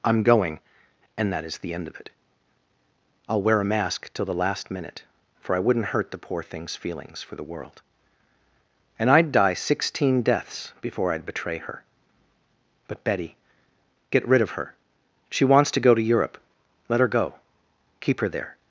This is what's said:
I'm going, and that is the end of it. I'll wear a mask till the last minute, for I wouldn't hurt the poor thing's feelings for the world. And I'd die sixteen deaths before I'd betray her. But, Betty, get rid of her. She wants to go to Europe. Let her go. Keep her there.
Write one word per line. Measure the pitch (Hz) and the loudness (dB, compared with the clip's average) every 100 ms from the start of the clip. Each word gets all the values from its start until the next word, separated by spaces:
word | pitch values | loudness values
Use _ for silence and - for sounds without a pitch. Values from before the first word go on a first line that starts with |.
I'm | 113 113 | 2 2
going, | 110 117 87 78 _ _ _ _ _ - | 4 4 2 -6 _ _ _ _ _ -4
and | 104 | -2
that | 87 | -2
is | 80 - | -6 -10
the | 82 | -8
end | 85 80 | -6 -8
of | |
it. | - - _ _ _ _ _ _ _ _ _ _ _ - | -12 -20 _ _ _ _ _ _ _ _ _ _ _ -4
I'll | 110 | 0
wear | 101 110 | 2 2
a | |
mask | 101 107 92 - - | 2 0 -2 -6 -10
till | - | -8
the | 95 | -4
last | 87 92 98 - | -2 -2 -4 -8
minute, | 92 82 - _ _ _ _ | -8 -8 -14 _ _ _ _
for | - | -2
I | 92 | 0
wouldn't | 104 117 104 | 2 0 0
hurt | 117 98 | -4 -4
the | 95 | -10
poor | - 87 | -8 -8
thing's | 82 82 85 | -8 -12 -12
feelings | - 90 80 71 82 | -8 -8 -8 -12 -16
for | - | -14
the | 78 | -12
world. | 76 82 65 - _ _ _ _ _ _ _ _ _ _ _ - | -10 -10 -12 -18 _ _ _ _ _ _ _ _ _ _ _ -2
And | 113 | 4
I'd | 147 165 | 4 4
die | 123 98 | 4 2
sixteen | 92 - 147 - - 139 131 | 0 -2 -2 -2 -2 0 2
deaths | 117 110 - - - - | 2 -2 -4 -16 -16 -12
before | 117 - 92 | -10 -4 -2
I'd | 80 | -2
betray | 78 - 90 82 | -6 -8 -6 -8
her. | - - _ _ _ _ _ _ _ _ _ _ - | -8 -14 _ _ _ _ _ _ _ _ _ _ -12
But, | - | -6
Betty, | - 98 82 _ _ _ _ _ _ _ _ | -2 -2 -4 _ _ _ _ _ _ _ _
get | 131 117 | 0 4
rid | 127 | 4
of | 104 | 4
her. | - 71 _ _ _ _ _ _ | -4 -10 _ _ _ _ _ _
She | - | 2
wants | 131 139 143 | 6 6 6
to | - | 4
go | 123 | 4
to | 113 | 4
Europe. | 113 117 73 - _ _ _ _ _ | 4 2 0 -6 _ _ _ _ _
Let | 117 | 2
her | 123 | 2
go. | 120 80 - _ _ _ _ _ _ | 2 -2 -6 _ _ _ _ _ _
Keep | - 131 | -4 -2
her | 98 | -2
there. | 78 - - _ | -4 -10 -16 _